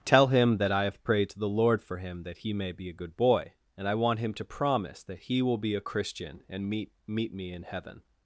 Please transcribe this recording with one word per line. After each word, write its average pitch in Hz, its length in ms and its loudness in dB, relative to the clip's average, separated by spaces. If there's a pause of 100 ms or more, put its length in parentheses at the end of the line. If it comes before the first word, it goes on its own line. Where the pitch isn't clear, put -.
Tell 135 220 8
him 120 300 6
that 98 140 2
I 98 140 2
have - 180 -6
prayed 104 280 2
to - 80 -16
the 104 100 0
Lord 110 320 4
for - 160 -10
him 90 260 -10
that 87 160 -12
he 107 140 -4
may 98 180 -4
be 90 180 -10
a 87 40 -12
good 85 220 -10
boy, 117 380 4 (240)
and 98 100 -4
I 104 80 2
want 117 240 0
him 113 160 -4
to - 100 -10
promise 120 580 -2
that 92 160 -12
he 127 220 -2
will 123 180 0
be 107 160 0
a 101 60 -4
Christian - 680 -6
and 98 200 -4
meet 107 220 -4 (140)
meet 107 280 -4
me 92 200 -8
in 87 100 -12
heaven." - 380 -12 (240)